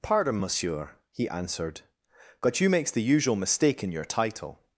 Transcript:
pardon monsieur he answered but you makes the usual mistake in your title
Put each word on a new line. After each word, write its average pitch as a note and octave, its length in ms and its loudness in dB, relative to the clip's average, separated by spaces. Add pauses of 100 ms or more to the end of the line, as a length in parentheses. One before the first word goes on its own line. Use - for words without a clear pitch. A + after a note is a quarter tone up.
pardon D3+ 400 2
monsieur E2+ 520 -4 (200)
he - 180 -4
answered E2 520 -6 (600)
but B2+ 200 0
you F#3+ 80 4
makes E3+ 220 2
the A#2 120 0
usual C3 320 4
mistake G#2 480 2
in F#2+ 80 -4
your D#2+ 140 -6
title - 540 -4 (180)